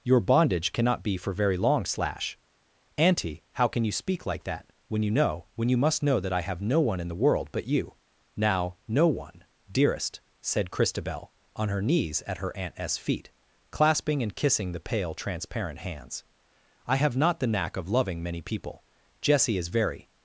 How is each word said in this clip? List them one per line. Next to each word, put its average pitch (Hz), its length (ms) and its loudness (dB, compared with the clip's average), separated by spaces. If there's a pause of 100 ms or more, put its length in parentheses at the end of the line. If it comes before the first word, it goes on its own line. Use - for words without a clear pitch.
Your 123 160 6
bondage 113 540 4
cannot 120 300 0
be 101 120 0
for 95 160 -4
very 95 260 2
long 117 280 2
slash' - 540 -4 (580)
Auntie! 147 460 2 (100)
how 123 140 2
can 117 180 0
you 107 60 2
speak - 340 -4
like 85 200 -4
that, 85 200 -6 (220)
when 107 160 0
you 104 80 2
know, 104 420 0
when 117 160 0
you 123 80 4
must 143 240 0
know 139 180 4
that 92 140 -2
I 90 80 2
have 87 180 -4
no 120 220 2
one 104 180 2
in 87 80 -2
the 85 140 -4
world 110 300 2
but - 160 -4
you, 127 260 -2 (420)
now, 95 520 0
no 147 220 4
one, 87 340 -4 (280)
dearest," 127 500 0 (180)
said - 300 -2
Christabel, 85 640 -2 (220)
on 107 140 -2
her 98 120 0
knees 107 460 0
at 95 100 -4
her 92 180 -4
aunt 92 220 -8
s 87 180 -4
feet, - 360 -6 (400)
clasping 151 500 0
and 107 140 -4
kissing 95 360 -2
the 85 80 -6
pale 90 360 -4
transparent 87 640 -6
hands.' 73 480 -10 (600)
I 127 100 0
have 135 200 0
not 160 240 2
the 123 80 2
knack 95 300 0
of 87 100 -6
loving 95 340 0
many 85 200 -4
people. - 420 -8 (380)
Jessie 135 340 2
is 85 140 -2
very 95 400 -2 (140)